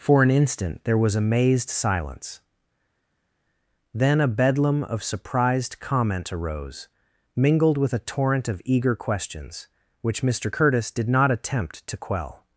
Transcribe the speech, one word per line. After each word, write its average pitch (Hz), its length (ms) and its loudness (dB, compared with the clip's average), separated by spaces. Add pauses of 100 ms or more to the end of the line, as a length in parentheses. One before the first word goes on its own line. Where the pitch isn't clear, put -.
For 139 220 6
an 131 80 6
instant 131 540 0
there 113 120 2
was 110 180 2
amazed 123 540 2
silence. 85 720 -4 (1500)
Then 135 260 2
a 147 80 2
bedlam 139 560 2
of 110 180 -4
surprised 123 800 -2
comment 104 540 -2
arose, 78 560 -6 (440)
mingled 151 440 2
with 139 160 0
a 117 120 -4
torrent 135 440 -2
of 92 160 -4
eager 127 280 2
questions, - 760 -6 (320)
which 113 200 -2
Mister 127 280 -2
Curtis 131 420 2
did 113 180 -2
not 131 220 2
attempt 113 560 -4
to - 120 -10
quell. - 460 -8 (120)